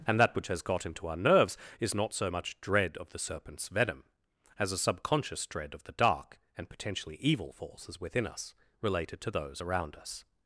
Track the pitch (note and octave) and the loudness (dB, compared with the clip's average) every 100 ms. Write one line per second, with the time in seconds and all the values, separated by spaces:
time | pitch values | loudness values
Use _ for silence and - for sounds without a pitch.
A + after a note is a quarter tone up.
0 | - A2 A2+ G2 - F2 - F#2 E2+ D#2+ | 2 4 4 4 -2 -4 0 -2 -2 -6
1 | E2 D#2+ A2+ F#3 G#2+ - - - G#2+ G#2 | -6 0 6 8 6 0 -14 -4 -2 0
2 | G#2+ - G2 F2 - - - G2+ F2+ D#2 | -2 0 -2 -2 -6 -10 2 4 4 -2
3 | F2+ F2+ - D#2+ - D2 - F#2+ A#2 C2+ | -10 -8 -6 -8 -10 -10 -4 0 0 0
4 | - _ _ _ _ - G2 F#2 - F#2 | -16 _ _ _ _ -2 -2 2 0 0
5 | - D3+ - D#2+ - E2 D2 - - - | 2 2 2 -8 -6 -6 -8 -10 -12 4
6 | A#2 D2 - - _ - F2 - G#2+ F#2+ | 4 4 -4 -20 _ -12 -12 -8 -6 -4
7 | - D#2 C3+ C#3+ E2+ - D#2+ - - F2+ | -8 0 2 2 -2 -10 -14 -12 -16 -10
8 | F2 B2+ G2+ - - _ _ _ G#2+ F2+ | -4 -2 -2 -6 -14 _ _ _ 0 0
9 | D#2+ F#2 - G2 C#2+ - F2 F2+ D#2 - | -2 -6 -4 -4 -4 -6 -2 0 -2 -8
10 | - - - _ | -12 -14 -16 _